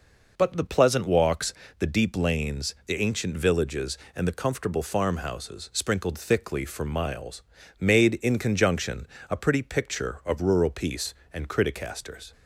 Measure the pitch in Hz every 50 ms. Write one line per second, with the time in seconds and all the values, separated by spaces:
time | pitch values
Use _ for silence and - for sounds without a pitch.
0 | _ _ _ _ _ _ _ - 185 180 - 170 - - - - 131 127 120 127
1 | 95 90 90 85 82 82 85 - - - - - - - _ _ - 80 73 110
2 | 110 95 - 92 87 87 82 78 76 73 71 69 67 - - - _ - 90 78
3 | 104 110 113 - - 92 80 82 78 90 85 85 80 71 76 71 67 65 - -
4 | - - _ - 90 90 - - - 131 127 - - 104 82 80 78 - - 101
5 | 98 95 87 80 76 71 62 - - - - - - - - - - - 107 92
6 | - 90 80 - - - 117 107 _ - - 71 67 - - - 80 73 76 82
7 | 85 73 65 57 - 60 - - _ _ _ - - - _ _ 95 95 107 113
8 | 117 120 110 - - 120 123 110 - 120 107 90 107 92 87 80 - - 60 60
9 | - - - - - - - - - 151 143 139 131 _ - 143 - - - -
10 | 65 62 60 - _ 85 82 73 87 95 98 90 85 76 67 - 90 80 64 -
11 | - - - _ - _ - 82 76 71 - - 95 76 - - - 57 - -
12 | - - - - - - - _ _